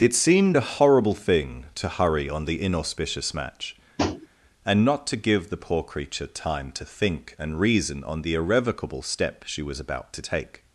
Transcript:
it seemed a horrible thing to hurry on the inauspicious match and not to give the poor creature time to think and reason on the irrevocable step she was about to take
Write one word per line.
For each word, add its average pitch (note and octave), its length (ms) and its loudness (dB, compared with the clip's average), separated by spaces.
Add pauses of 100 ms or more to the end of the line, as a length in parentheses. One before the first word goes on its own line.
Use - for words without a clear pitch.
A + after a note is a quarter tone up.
it - 140 4
seemed F#3 420 4
a C3 60 6
horrible B2+ 520 4
thing C#2 520 0 (100)
to - 140 -4
hurry D#2 400 0
on D#2 160 -4
the E2 160 -2
inauspicious E2 720 -4
match - 420 -8 (880)
and G#2 220 4
not D3 220 0
to B2 100 -4
give G#2 320 2
the F2 80 -4
poor E2 240 -2
creature - 460 -8
time C#2+ 460 -6
to - 120 -12
think - 540 -2
and D#2 200 -6
reason E2+ 440 2
on D#2+ 180 -6
the E2 140 -2
irrevocable F2 680 -2
step - 440 -4
she - 160 -8
was C#2+ 180 -6
about C#2 320 -8
to - 100 -12
take - 440 -8 (120)